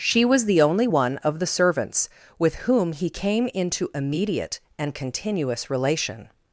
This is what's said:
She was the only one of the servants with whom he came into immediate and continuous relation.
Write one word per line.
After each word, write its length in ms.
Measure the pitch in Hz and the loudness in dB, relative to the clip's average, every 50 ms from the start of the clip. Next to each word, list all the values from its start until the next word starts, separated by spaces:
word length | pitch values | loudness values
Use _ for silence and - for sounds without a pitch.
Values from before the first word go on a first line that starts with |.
| - | -2
She 220 | - - 233 240 | 2 2 4 4
was 200 | 240 262 269 226 | 4 4 2 4
the 140 | 208 196 165 147 | 4 4 6 6
only 240 | 147 170 208 247 | 6 4 2 2
one 320 | 247 170 143 127 123 139 - - | 2 2 2 2 2 0 0 -2
of 160 | 151 151 160 | -2 -2 0
the 120 | 180 - | -4 -4
servants 560 | - - 180 180 165 - 107 - - - - - - - - - _ _ | 2 2 2 2 2 0 -4 -4 -4 -6 -6 -6 -10 -20 -20 -20 _ _
with 300 | 165 160 - - - 240 | 0 0 0 0 0 2
whom 220 | 254 240 185 170 | 2 2 2 0
he 160 | 160 139 180 165 | -2 -4 -4 -4
came 400 | - - - 202 208 226 240 - | -4 -2 -2 0 0 0 0 -2
into 420 | - 190 180 175 - - 190 - | -2 -2 -2 -2 -2 -4 -4 -4
immediate 680 | - 147 139 139 147 160 202 208 175 117 82 76 - - _ _ _ - | -4 -4 -2 -2 -2 -2 -2 -2 -2 -4 -4 -6 -8 -12 _ _ _ -6
and 160 | 147 143 139 | -6 -6 -6
continuous 720 | - 139 131 - - - 214 208 185 147 127 117 - - - | -6 -8 -6 -8 -6 -4 -4 -2 -2 -2 -2 -2 -4 -4 -4
relation. 600 | 139 127 131 135 160 156 - - 101 113 - - _ _ _ _ | -2 0 0 0 0 0 -2 -6 -8 -12 -16 -20 _ _ _ _